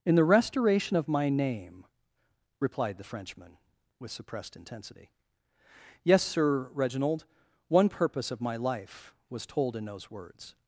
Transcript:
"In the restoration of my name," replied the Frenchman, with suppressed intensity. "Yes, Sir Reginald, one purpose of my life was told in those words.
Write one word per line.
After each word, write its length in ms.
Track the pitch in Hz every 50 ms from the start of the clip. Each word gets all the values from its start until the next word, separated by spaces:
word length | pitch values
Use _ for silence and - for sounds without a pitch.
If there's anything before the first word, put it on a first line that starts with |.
| _
"In 100 | 175 165
the 80 | 170 160
restoration 720 | 160 196 226 233 - - 277 240 214 196 202 - - 196
of 120 | 170 143
my 220 | - 151 143 143 143
name," 560 | 139 139 139 135 120 104 90 85 85 92 - _ _ _ _ _ _ _ _ _ _ _ _ _ _ _
replied 380 | 139 131 - - 123 104 98
the 60 | 87 92
Frenchman, 540 | - - 107 95 - - - 90 87 85 _ _ _ _ _ _ _ _ _
with 120 | 123 110
suppressed 440 | - - 110 - - 107 - - -
intensity. 560 | - 87 - 120 110 98 - - - 90 _ _ _ _ _ _ _ _ _ _ _ _ _ - - - - - _ _
"Yes, 200 | 170 185 185 -
Sir 460 | - - 170 156 147 143 135 127 127 -
Reginald, 520 | 143 131 123 120 135 139 147 160 156 - _ _ _ _ _ _ _ _
one 220 | _ 156 180 202 202
purpose 420 | - - 175 151 - 139 120 -
of 100 | 127 110
my 160 | 120 120 113
life 560 | 113 120 127 127 110 101 - - - - - _ _ _ _
was 160 | 127 117 -
told 300 | - - 151 139 123 113
in 100 | 110 107
those 240 | 104 101 95 - -
words. 460 | 110 101 87 87 - - - - - _ _